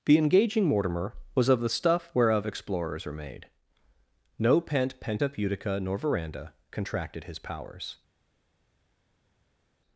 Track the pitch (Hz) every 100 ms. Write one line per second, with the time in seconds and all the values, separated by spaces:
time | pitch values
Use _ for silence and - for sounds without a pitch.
0 | - 156 151 185 226 226 180 104 92 87
1 | 92 - - - 120 123 117 - 165 175
2 | - 123 113 107 104 - - 90 82 80
3 | 76 78 71 50 - _ _ _ _ _
4 | _ _ _ - 113 160 170 143 127 -
5 | - - 139 120 101 98 104 98 92 98
6 | 151 107 80 73 76 _ _ - 98 92
7 | 80 82 82 80 - 80 65 90 - -
8 | _ _ _ _ _ _ _ _ _ _
9 | _ _ _ _ _ _ _ _ _